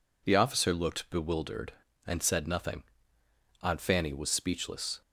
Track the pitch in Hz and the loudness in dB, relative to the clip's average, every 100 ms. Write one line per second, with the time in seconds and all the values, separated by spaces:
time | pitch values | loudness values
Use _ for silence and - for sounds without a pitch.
0 | _ _ - 98 127 - - 85 82 - | _ _ 4 6 6 2 0 2 -2 -4
1 | - 87 78 82 76 - - - _ _ | -4 -4 0 -2 -2 -8 -10 -14 _ _
2 | - 82 - 82 78 87 - 78 - _ | -4 0 2 0 0 -2 -2 -8 -12 _
3 | _ _ _ _ _ _ 92 82 - 90 | _ _ _ _ _ _ -2 -2 2 2
4 | 80 69 76 - 92 87 - - - - | 2 -4 -2 -2 -2 -4 -4 -6 -8 -8
5 | _ | _